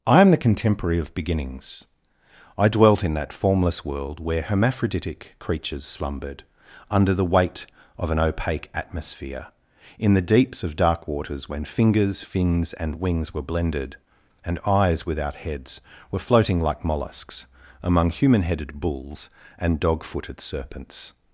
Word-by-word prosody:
I 190 - +9
am 195 -1 +10
the 160 - +7
contemporary 105 - +2
of 80 -4 -4
beginnings. 70 -7 -4 0.7
"I 105 +1 +6
dwelt 105 -2 +6
in 85 -4 0
that 75 -2 -4
formless 90 -4 +1
world 70 +2 -6
where 80 0 -2
hermaphroditic 115 +7 -1
creatures - - -4
slumbered, 70 0 -4 0.5
under 100 -2 +4
the 95 0 +1
weight 90 0 +2 0.3
of 85 - -3
an 80 - 0
opaque 80 -1 -1
atmosphere, 70 0 -5 0.5
in 105 -2 +5
the 95 - +4
deeps 125 +8 +3
of 80 -4 -4
dark 85 0 +2
waters 75 -2 -6
when 75 +1 -6
fingers, 105 -1 +2
fins, 85 -3 0
and 80 -2 -6
wings 85 -3 -2
were 75 - -4
blended, 80 -3 -3 0.5
and 85 0 -3
eyes 100 -5 +3
without 75 -4 -4
heads 70 -4 -8 0.3
were - - -4
floating 110 -7 +5
like 75 -2 -2
mollusks, 75 -3 -3 0.4
among 85 -1 +3
human 125 - +4
headed 80 -4 -4
bulls, 70 -3 -5 0.3
and 85 -3 -1
dog 80 -1 +1
footed - - -8
serpents. - - -5
85 Hz, 145 wpm, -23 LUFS, 75-100 Hz, 0.7 s, am